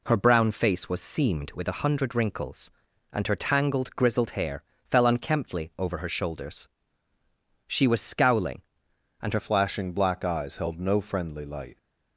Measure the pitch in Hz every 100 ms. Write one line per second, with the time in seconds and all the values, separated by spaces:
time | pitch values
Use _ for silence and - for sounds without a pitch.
0 | - 110 120 120 113 - 113 90 - 90
1 | - - 131 78 71 - 85 90 147 147
2 | 127 120 107 - 65 - - _ _ _
3 | _ - 104 101 - 143 143 131 131 -
4 | 123 120 117 - 80 71 _ _ _ 127
5 | 120 120 - 151 - 87 78 - 92 82
6 | 87 - 90 80 71 - - _ _ _
7 | _ _ _ _ _ _ _ - 131 113
8 | - - 131 113 82 - _ _ _ _
9 | _ _ 110 107 - 104 98 - 92 87
10 | 95 90 90 82 73 - 85 82 92 104
11 | 101 95 85 76 71 71 65 - _ _
12 | _